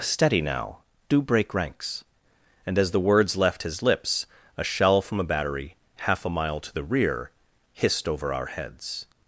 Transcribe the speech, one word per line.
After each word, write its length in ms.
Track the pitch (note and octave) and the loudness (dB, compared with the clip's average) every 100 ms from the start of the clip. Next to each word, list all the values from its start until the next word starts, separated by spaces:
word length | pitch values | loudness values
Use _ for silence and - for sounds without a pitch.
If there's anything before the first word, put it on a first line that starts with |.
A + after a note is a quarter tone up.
Steady 400 | - - D#3 G2+ | -4 2 4 4
now! 380 | D2 C2 G#1+ - _ _ _ | 0 -4 -6 -14 _ _ _
do 120 | C#3+ | 0
break 320 | C3 A#2 G#2 | 4 2 2
ranks!" 500 | G2 E2 - - - _ _ _ _ _ _ | -2 -4 -8 -12 -12 _ _ _ _ _ _
And 140 | - F#2+ | -2 0
as 140 | F#2 | 2
the 80 | F#2+ | 2
words 360 | F#2 G#2 G2+ F#2+ | 4 4 4 2
left 260 | F#2 - | 2 0
his 200 | E2+ D#2+ | -8 0
lips 440 | B2 - - - - - _ - | 0 0 -2 -6 -6 -18 _ -8
a 60 | |
shell 380 | - - F#2+ G2 | -6 2 4 4
from 180 | - G#2 | 2 -4
a 60 | |
battery 500 | E2 D2+ D2 C#2 C#2 _ _ - | -2 -2 -2 -6 -8 _ _ -8
half 260 | - F#2+ | -2 -2
a 60 | F#2 | -2
mile 300 | E2+ D#2 D2+ | -2 -2 -4
to 120 | - | -6
the 120 | D#2 | -8
rear 480 | D2 C3+ F#2 B1 B1+ _ _ _ _ | -4 0 0 -2 -10 _ _ _ _
hissed 340 | - G#2+ - - | -2 -2 0 -4
over 260 | D2 D2 | -4 -4
our 140 | C2 B1+ | -4 -6
heads. 640 | - C2+ B1 - - - _ | -8 -10 -12 -12 -12 -14 _